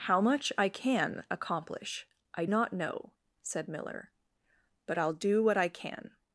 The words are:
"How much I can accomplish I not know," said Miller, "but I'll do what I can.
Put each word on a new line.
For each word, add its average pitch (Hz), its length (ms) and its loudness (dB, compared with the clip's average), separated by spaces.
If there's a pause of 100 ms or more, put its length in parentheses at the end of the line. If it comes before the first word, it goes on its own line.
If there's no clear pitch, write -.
"How 185 140 4
much 254 380 2
I 202 100 4
can 214 600 0
accomplish - 760 -6 (260)
I 170 140 -2
not 220 260 0
know," - 420 -6 (260)
said - 260 -6
Miller, - 460 -8 (720)
"but 175 140 -2
I'll 160 160 2
do 202 280 4
what 214 140 6
I 180 120 4
can. - 420 -10 (240)